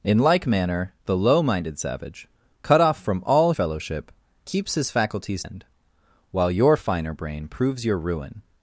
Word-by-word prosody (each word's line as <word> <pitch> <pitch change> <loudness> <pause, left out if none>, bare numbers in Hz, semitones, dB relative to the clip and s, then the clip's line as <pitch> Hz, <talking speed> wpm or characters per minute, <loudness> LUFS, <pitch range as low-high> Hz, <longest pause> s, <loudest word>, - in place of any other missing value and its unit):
In 105 +1 +3
like 160 +6 +4
manner 90 -4 -1
the 95 - 0
low 115 - +4
minded 90 - -2
savage, - - -8 0.4
cut 150 +3 +6
off 160 -2 +4
from 95 -3 -3
all 165 +3 +5
fellowship, 80 - -4 0.3
keeps 195 +1 -3
his 150 -5 -1
faculties 105 -5 -2
end, - - -14 0.7
while 90 -1 0
your 135 +11 +5
finer 80 - -4
brain 75 0 -9
proves 130 +4 -3
your 105 -4 0
ruin." 80 -5 -7
100 Hz, 160 wpm, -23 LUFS, 90-135 Hz, 0.7 s, cut